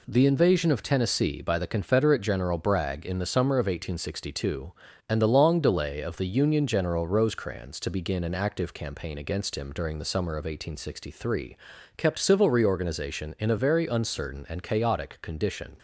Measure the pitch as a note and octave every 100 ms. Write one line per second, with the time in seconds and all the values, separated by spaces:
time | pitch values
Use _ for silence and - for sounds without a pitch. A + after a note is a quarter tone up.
0 | - A#2 C#3 C#3 F3 F#3 E3+ B2+ - C3+
1 | A#2 - F2+ C#2 F#2 E2+ F2 G#2+ - B2+
2 | D3+ C3+ G2+ F#2+ F2+ E2+ G2+ F#2+ D2 C#2+
3 | - F#2 F2+ B2+ C3 C3+ G2 F2 - F2
4 | - - - - G#2 C#2+ E2 - - -
5 | - A2+ A2 C3 D#3 E3+ C#3+ F2+ D2 C#2+
6 | D2 - F#2 G#2+ D3 D3+ C#3+ G#2 F2+ E2+
7 | E2 G#2 A2+ - - - B1+ - - F#2
8 | F2 F#2 E2+ F2 G#2 - E2+ - D2 D2
9 | E2 D2 D2 G2 - - C#2 C#2 E2 D#2
10 | D#2 F#2+ F2 D#2 D#2 D#2 - D2+ - -
11 | - - A#2+ G2 B1+ - - - - -
12 | D#3+ - - G3 F#3+ A#2+ G#2+ F2+ F2 D2+
13 | D2 - D#2 D#2 G#2+ G#2+ C3+ E3 E3 A#2
14 | A#2 - C#2 C#2 C#2 F2 - A2 A#2 F2
15 | D2 - - D#2 G2+ - - C#2